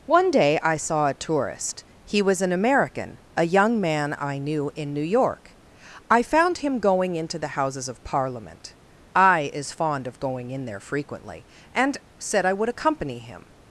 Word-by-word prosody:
One 345 +5 +5
day 150 - +5
I 160 0 +2
saw 150 -1 0
a 135 - 0
tourist. 160 +3 -3 0.2
He 205 -2 +1
was 195 -1 +2
an 185 -1 +1
American, 230 +10 +1 0.2
a - - +4
young 195 +6 +4
man 155 -4 -1
I 140 -1 -5
knew 145 0 -3
in 150 -2 -7
New 145 - -3
York. 235 +12 0 0.5
I 230 +2 +6
found 330 +7 +3
him 280 -4 -2
going 185 -4 +2
into 165 +1 -5
the 155 -2 -6
Houses 135 -2 -3
of 125 -2 -13
Parliament. 130 -6 -6 0.4
I 185 -6 +6
is 145 -2 -7
fond 145 -6 -2
of 125 - -12
going 130 -2 -6
in 135 0 -8
there 105 -4 -10
frequently, 140 +7 -9 0.3
and 260 +3 +1 0.2
said 195 -4 0
I 185 - +3
would 220 +3 -2
accompany 240 - -2
him. 115 0 -18
160 Hz, 180 wpm, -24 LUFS, 140-205 Hz, 0.5 s, I